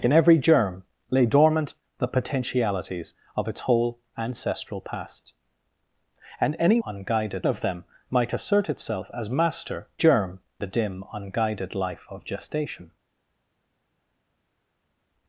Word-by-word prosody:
In 120 - +4
every 165 +1 +8
germ 110 - +3 0.3
lay 130 -1 +5
dormant 155 +3 +4 0.2
the - - 0
potentialities 120 - -1 0.2
of - - -1
its - - -3
whole 120 -1 +1 0.2
ancestral 115 +1 -1
past; - - -8 1.1
and 150 - +1
any 215 +8 +4
unguided 105 +2 -2
of - - +1
them 90 0 -3 0.3
might 125 -1 +1
assert 205 -5 +2
itself 110 -9 0
as 115 -3 -5
master 165 +5 -1
germ 100 - +3 0.2
the 100 - -5
dim 95 -3 -2
unguided 105 -1 -3
life 95 -2 -4
of - - -13
gestation. 140 - -5
120 Hz, 115 wpm, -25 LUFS, 100-150 Hz, 1.1 s, every